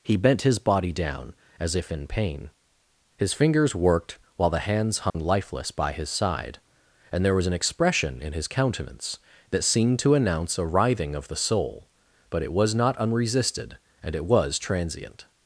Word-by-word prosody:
He 110 - +2
bent 130 +8 +4
his 130 -6 +3
body 95 -4 +2
down, 80 - -6 0.2
as 85 +2 -2
if 90 -2 -3
in 70 -4 -7
pain, 95 -9 -4 0.7
his 100 -2 +1
fingers 150 -4 +3
worked 85 -1 +1 0.2
while 85 - +3
the 85 0 -2
hands 105 +1 0
hung 80 - -3
lifeless 95 +4 -2
by - - -2
his - - -7
side, - - -2 0.5
and 90 - -1
there 95 -1 +4
was 95 -2 +2
an 90 - 0
expression 90 - +1
in 75 +1 -9
his 80 -1 -4
countenance 130 -6 -3 0.3
that - - 0
seemed 120 +2 +4
to 140 +4 +5
announce 85 - 0
a 90 - -1
writhing 85 -3 +1
of 75 -1 -8
the - - -9
soul; - - -1 0.4
but - - -2
it - - -5
was 105 +4 +2
not 120 +3 +2
unresisted, 115 +2 0 0.2
and - - -7
it - - -4
was - - +3
transient. 85 -5 -5
95 Hz, 180 wpm, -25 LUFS, 85-120 Hz, 0.7 s, to